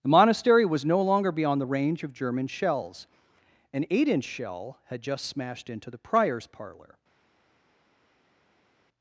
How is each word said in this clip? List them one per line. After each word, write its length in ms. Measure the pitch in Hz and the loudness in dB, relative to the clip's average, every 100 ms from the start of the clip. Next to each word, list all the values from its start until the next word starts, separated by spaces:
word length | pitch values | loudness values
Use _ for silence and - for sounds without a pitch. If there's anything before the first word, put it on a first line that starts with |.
The 60 | 135 | 6
monastery 560 | 160 220 220 247 233 | 6 8 4 4 4
was 180 | 208 156 | 4 0
no 160 | 147 180 | 0 0
longer 320 | 190 196 196 | 2 0 0
beyond 300 | 160 151 143 | -2 0 0
the 60 | 131 | -2
range 380 | 135 143 165 | 0 0 -2
of 100 | 151 | -8
German 340 | 123 127 127 131 | -6 -4 -4 -6
shells. 580 | - 190 139 87 - - _ _ _ _ _ _ | -4 -2 -2 -6 -16 -20 _ _ _ _ _ _
An 120 | 139 151 | -6 -2
eight 180 | 202 294 | 0 2
inch 160 | 165 | 0
shell 560 | - - 110 90 110 - _ | -2 -10 -10 -10 -14 -16 _
had 140 | 123 | -12
just 240 | 120 139 | -8 -8
smashed 440 | - 139 123 123 - | -8 -10 -10 -12 -12
into 220 | 113 - | -14 -14
the 80 | 120 | -20
prior's 480 | - 226 202 117 - | 0 0 2 -4 -10
parlor. 520 | - 104 85 - - _ _ _ _ _ _ _ _ _ _ _ _ _ _ _ _ _ _ _ _ | -18 -18 -18 -20 -20 _ _ _ _ _ _ _ _ _ _ _ _ _ _ _ _ _ _ _ _